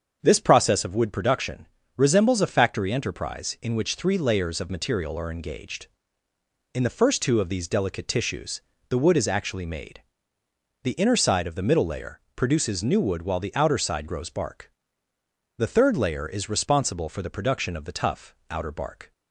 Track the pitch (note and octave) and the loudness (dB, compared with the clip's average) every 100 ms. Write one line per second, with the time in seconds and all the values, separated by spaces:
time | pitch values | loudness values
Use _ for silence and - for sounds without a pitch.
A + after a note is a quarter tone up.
0 | _ _ C3+ - - - - G2+ F#2+ G#2 | _ _ 4 4 8 6 6 0 0 -2
1 | A2+ G#2 G2+ C3 - D2 - _ _ - | -2 0 0 0 -4 -10 -18 _ _ 2
2 | C#3+ F#3 A3 A#3+ F3+ - A#2+ - F#2+ B2+ | 4 6 4 2 2 4 2 2 -2 -2
3 | G#2 - C2+ A#1+ - - A2+ A2+ G#2 - | -4 -6 -6 -6 -10 -8 -4 -2 -2 -2
4 | F3+ G3 C3+ G#2+ F2 E2 F2+ F#2 - A2 | 0 2 2 2 0 -4 -6 -6 -2 -2
5 | D#2 D#2 E2 E2 D#2+ A#1+ - - - _ | -2 -6 -6 -6 -8 -10 -12 -14 -14 _
6 | _ _ _ _ _ _ _ B2+ A#2+ - | _ _ _ _ _ _ _ -2 -2 4
7 | B3+ - - A2+ F2 F#2+ E2+ G#2+ F#2+ - | 2 4 2 2 2 -2 -2 -2 -2 -6
8 | - B2 - - - - _ _ _ B2+ | -4 -2 -2 -6 -10 -12 _ _ _ 2
9 | D#3 E3 G2+ G2 - F#2+ E2+ D#2 G#1 - | 4 4 2 -2 -4 -8 -6 -8 -10 -18
10 | _ _ _ _ _ _ _ _ B2+ A#2+ | _ _ _ _ _ _ _ _ -6 0
11 | G#3+ A#3+ - F#2 F2 E2+ G2 D#3+ F2+ C#2 | 2 2 2 2 0 -2 2 2 2 -4
12 | A#1 - _ - B2 D#3 - F#2+ A2 G#3 | -10 -16 _ -4 0 0 0 -2 0 0
13 | B2+ E2+ F2 F#2 G2 C3+ D#3 B2+ - D#2 | 0 -2 -2 -4 -2 0 0 0 -2 -4
14 | D2 E2 D2 - E2+ - - _ _ _ | -6 -8 -8 -8 -8 -10 -20 _ _ _
15 | _ _ _ _ _ - A2+ A3+ C#4 F#3 | _ _ _ _ _ -4 0 4 4 4
16 | F#2 D2 D2+ G2+ G2 G#2 - C#3+ C3 E2+ | 0 -2 -6 -6 -4 -4 2 2 2 -4
17 | D#2+ - E2+ - A2 C3+ - E2+ D2 - | -6 -6 -6 -4 -2 -2 -4 -6 -8 -2
18 | A2 D2+ - _ _ D#2+ D#2 D2+ C#2 - | -2 -2 -12 _ _ -6 -6 -6 -10 -10
19 | - _ _ | -20 _ _